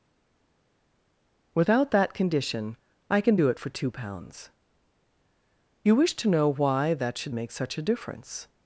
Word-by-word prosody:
Without 220 Hz, +12 st, +3 dB
that 195 Hz, -3 st, +3 dB
condition, 135 Hz, -, -2 dB, 0.3 s
I 205 Hz, +1 st, +3 dB
can 210 Hz, +1 st, +4 dB
do 165 Hz, -9 st, +4 dB
it 120 Hz, -, -1 dB
for 140 Hz, -, -9 dB
two 130 Hz, 0 st, -4 dB
pounds. 100 Hz, -8 st, -12 dB, 1.3 s
You 215 Hz, +1 st, +6 dB
wish 325 Hz, +7 st, +4 dB
to 220 Hz, -, -1 dB
know 155 Hz, -4 st, +3 dB
why 140 Hz, +2 st, +1 dB
that 120 Hz, -5 st, -4 dB
should 145 Hz, -, -6 dB
make 115 Hz, -1 st, -6 dB
such 130 Hz, +2 st, -6 dB
a -, -, -4 dB
difference. 225 Hz, +8 st, -5 dB
150 Hz, 145 wpm, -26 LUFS, 125-205 Hz, 1.3 s, You